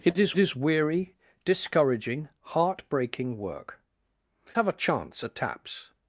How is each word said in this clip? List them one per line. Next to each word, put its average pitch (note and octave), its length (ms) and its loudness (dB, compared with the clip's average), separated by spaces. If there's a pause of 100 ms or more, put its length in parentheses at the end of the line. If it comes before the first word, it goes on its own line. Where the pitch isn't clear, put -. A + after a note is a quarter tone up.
It E3+ 140 4
is G3 180 2
is F#3+ 180 4
weary, D#3 600 0 (300)
discouraging, C#3+ 800 0 (120)
heart F3+ 500 0
breaking B2+ 480 -2
work. F2 420 -10 (760)
Have A3+ 140 2
a E3+ 40 -2
chance - 520 -2
the A#2 100 -6
taps! - 640 -8 (180)